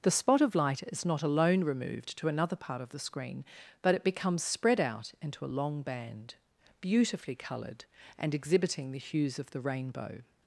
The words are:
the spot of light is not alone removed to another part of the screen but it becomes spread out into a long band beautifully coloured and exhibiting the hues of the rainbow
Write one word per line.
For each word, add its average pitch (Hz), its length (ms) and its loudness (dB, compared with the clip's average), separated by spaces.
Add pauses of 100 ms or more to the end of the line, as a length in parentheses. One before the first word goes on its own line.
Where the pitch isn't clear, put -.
the 180 80 6
spot 277 300 6
of 277 160 4
light 139 280 2
is - 200 -8
not 156 180 0
alone 165 440 4
removed 127 540 -4
to 160 100 0
another 165 260 0
part 127 240 -8
of 123 100 -10
the 143 100 -12
screen 135 440 -8 (380)
but 185 120 4
it 180 80 0
becomes 180 400 0
spread - 380 2
out 117 400 -2
into 143 240 -8
a 135 100 -6
long 147 300 -2
band 117 540 -8 (440)
beautifully 196 540 2
coloured 113 520 -8 (340)
and 151 160 0
exhibiting 147 560 2
the 135 80 -8
hues 147 400 -2
of 135 100 -8
the 135 100 -8
rainbow 127 600 -6 (240)